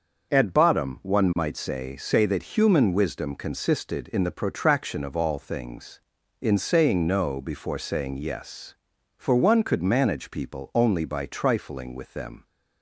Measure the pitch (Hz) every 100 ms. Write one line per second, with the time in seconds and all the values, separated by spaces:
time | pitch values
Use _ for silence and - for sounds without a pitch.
0 | _ _ _ 139 107 147 165 98 69 64
1 | 92 101 95 85 80 73 - 65 65 69
2 | - 123 104 95 - - 214 175 107 90
3 | 95 - 73 71 80 69 - 151 - 76
4 | 64 104 90 - 101 - 160 143 - 80
5 | 69 80 82 71 - 78 60 57 - -
6 | _ _ _ _ 117 101 - 165 147 92
7 | 82 98 80 69 67 76 - 73 - 80
8 | 67 67 76 60 - - - _ _ _
9 | _ _ - 123 170 233 214 101 90 123
10 | 123 71 - - 65 69 67 117 120 90
11 | 76 71 69 - 139 117 - 67 64 64
12 | - - 58 55 _ _ _ _